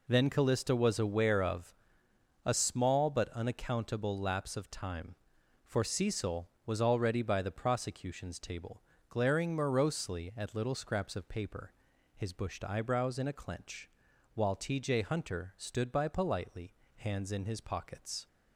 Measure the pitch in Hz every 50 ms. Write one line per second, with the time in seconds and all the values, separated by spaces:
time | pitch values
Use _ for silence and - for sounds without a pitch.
0 | _ - 120 123 131 143 - 151 139 131 131 - - - 127 120 120 117 104 -
1 | 110 104 101 110 110 110 107 98 92 90 90 90 85 - - _ _ _ _ _
2 | _ _ _ _ _ _ _ _ _ 123 117 - - - - 123 123 127 135 143
3 | 147 156 143 123 104 - - 117 113 123 117 - - - 123 117 110 - 120 107
4 | 101 104 101 98 98 95 92 98 - - - 107 98 - - - - 95 90 82
5 | - - 90 _ _ _ _ _ _ _ _ _ _ _ - 120 113 - - -
6 | 190 208 - - - 92 85 85 85 - _ _ _ - 113 104 117 117 120 117
7 | 117 113 113 120 120 107 101 95 92 95 - - - 123 123 - - 110 - -
8 | - 92 - - - 90 87 - - - 90 87 92 - - - _ _ _ _
9 | _ _ - 120 120 131 147 165 170 170 165 156 147 143 131 127 147 156 147 -
10 | - - 92 85 85 87 110 117 104 98 - 107 110 127 135 - - - 113 101
11 | 92 - - 101 87 _ - 113 101 95 - 107 107 - _ _ _ _ _ _
12 | _ _ _ - 110 95 90 - 98 90 - - - 98 98 110 113 120 123 123
13 | 127 131 123 131 131 143 143 - - - 90 - - - - - - _ _ _
14 | _ _ _ _ _ _ _ 113 107 98 98 - - - 139 135 120 - 127 113
15 | 101 - 156 165 - - 98 85 90 95 _ _ - - - 123 123 123 - 143
16 | 147 156 - 180 190 175 110 90 87 - _ 90 85 90 _ _ _ _ _ -
17 | - 104 101 98 98 95 104 98 95 107 113 107 - - 104 87 - - - -
18 | _ - - - - _ _ _ _ _ _